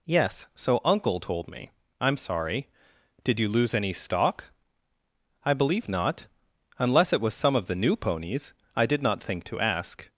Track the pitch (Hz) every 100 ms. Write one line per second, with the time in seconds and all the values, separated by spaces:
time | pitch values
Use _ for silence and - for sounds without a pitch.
0 | - 165 107 - - - - 123 160 202
1 | 113 90 - 87 85 - - _ _ _
2 | 131 139 - 85 80 110 - _ _ _
3 | _ _ - 113 107 113 120 110 101 90
4 | - 90 139 - - _ _ _ _ _
5 | _ _ _ _ - 139 139 202 - 92
6 | 110 - - _ _ _ _ - 123 135
7 | 180 160 110 - 139 135 98 90 110 220
8 | 107 82 82 127 - _ _ - 117 143
9 | 131 98 - 90 - 95 110 113 113 -
10 | -